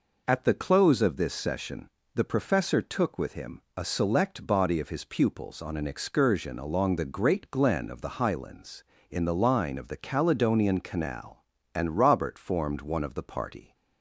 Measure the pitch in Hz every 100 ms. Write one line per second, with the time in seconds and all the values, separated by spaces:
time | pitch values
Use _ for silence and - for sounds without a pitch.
0 | _ _ - 127 - 101 - 185 185 113
1 | 101 67 78 - - 65 - 57 - _
2 | _ - - 107 - 196 180 135 - -
3 | 180 - 78 - 62 - _ - 87 -
4 | 101 123 196 - - 101 90 85 73 82
5 | - - 127 - 50 - 78 78 73 -
6 | - - 135 95 71 62 71 87 98 85
7 | 71 82 117 196 - 131 135 78 57 62
8 | 71 - 120 78 60 - - - _ _
9 | _ 87 85 85 117 127 78 67 62 71
10 | - 139 170 131 113 113 104 92 - 90
11 | 76 60 55 - _ _ _ 87 85 82
12 | 131 110 71 - - 87 76 71 73 80
13 | 71 - - - 55 - - _ _ _